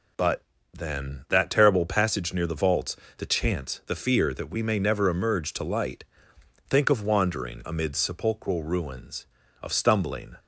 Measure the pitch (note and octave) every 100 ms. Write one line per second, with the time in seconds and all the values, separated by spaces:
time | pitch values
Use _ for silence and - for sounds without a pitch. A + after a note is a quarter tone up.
0 | _ - F2+ D2+ _ _ _ - D#2+ C#2+
1 | C#2 C2+ - F#2 F2 - G#2+ F#2 E2+ -
2 | G#2+ G#2 F2 F2+ E2+ D#2+ F#2+ E2+ - -
3 | - - G2 - A#2 F2 C2 - - -
4 | - B2 D#2 C2+ D#2 F2 A2 G#2+ G2+ G#2
5 | G2 F2 A2+ G2 D2+ - E2 G#2+ C#2+ -
6 | - _ _ - _ _ _ C#3 C#3 B2
7 | G#2 G#2 F#2 C#2 B1 A1+ C2 D#2+ D#2+ C#2+
8 | - F2 A2+ A2 - F2 D#2 F2 D2+ B1+
9 | A#1 - - _ _ _ E2 - - G#2+
10 | D#2 C2 G#1+ B1